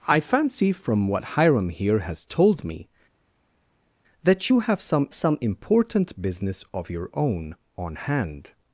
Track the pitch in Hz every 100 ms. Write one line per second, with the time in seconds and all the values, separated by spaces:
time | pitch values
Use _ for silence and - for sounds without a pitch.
0 | - 156 - 262 302 - 196 185 - 107
1 | 98 98 - - 165 127 90 82 98 107
2 | 85 80 - - 196 180 82 78 - _
3 | _ _ _ _ _ _ _ _ _ _
4 | _ _ 170 185 - 254 233 196 - 151
5 | 139 - 165 151 113 95 - 226 226 208
6 | 180 - 92 90 95 95 - 92 87 85
7 | 85 - 147 90 78 78 _ - 87 80
8 | - 143 90 73 - _ _